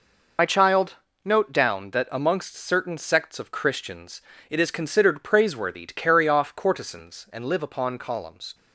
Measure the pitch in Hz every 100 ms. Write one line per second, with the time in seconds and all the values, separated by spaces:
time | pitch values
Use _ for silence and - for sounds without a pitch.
0 | _ _ _ - 170 196 190 190 185 -
1 | _ _ 190 220 208 147 123 98 98 123
2 | 127 131 151 185 - - - 180 180 160
3 | - 160 - - 131 - 143 - - 87
4 | 87 - _ - _ 151 165 - 156 -
5 | 196 147 - 214 214 131 95 85 85 -
6 | 165 165 156 147 143 - 190 - 104 85
7 | 85 - - 113 123 170 147 - 127 123
8 | - 117 82 - - - _